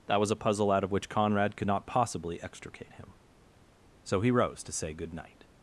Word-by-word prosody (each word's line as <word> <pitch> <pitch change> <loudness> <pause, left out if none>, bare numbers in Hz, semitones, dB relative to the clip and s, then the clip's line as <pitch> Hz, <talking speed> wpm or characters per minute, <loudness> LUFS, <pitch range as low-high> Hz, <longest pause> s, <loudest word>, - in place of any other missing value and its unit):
That 100 - +3
was 105 +1 +2
a - - +3
puzzle 105 -2 +1
out 100 0 +3
of 100 - -2
which 95 - -2
Conrad 105 -1 +2
could 105 - -4
not 100 -1 0
possibly 90 -9 -1
extricate - - -14
him. - - -20 0.9
So - - 0
he 125 +2 +4
rose 120 -1 +2
to - - -14
say 75 - -3
good 80 +1 -10
night. 80 -4 -15
100 Hz, 215 wpm, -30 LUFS, 90-110 Hz, 0.9 s, he